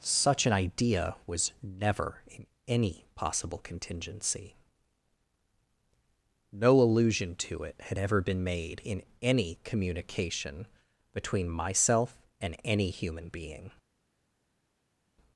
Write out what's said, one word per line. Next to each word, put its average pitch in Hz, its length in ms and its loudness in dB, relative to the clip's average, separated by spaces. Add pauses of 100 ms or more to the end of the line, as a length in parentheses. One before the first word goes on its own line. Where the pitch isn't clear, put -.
Such - 440 4
an 117 60 4
idea 92 600 0 (120)
was 104 240 -2 (100)
never 101 640 -2
in - 220 -20 (200)
any 120 460 0
possible - 460 -4
contingency. - 960 -8 (2000)
No 123 300 6
allusion 110 540 4
to - 260 -6
it 78 180 -8
had - 200 -4
ever 98 240 2
been 92 200 0
made 87 420 -4
in 101 180 -6 (220)
any 110 400 2
communication 87 1040 -4 (460)
between 95 360 -2
myself 98 720 2 (180)
and 90 240 -6
any 101 280 2
human 85 380 -6
being. 82 420 -12 (1600)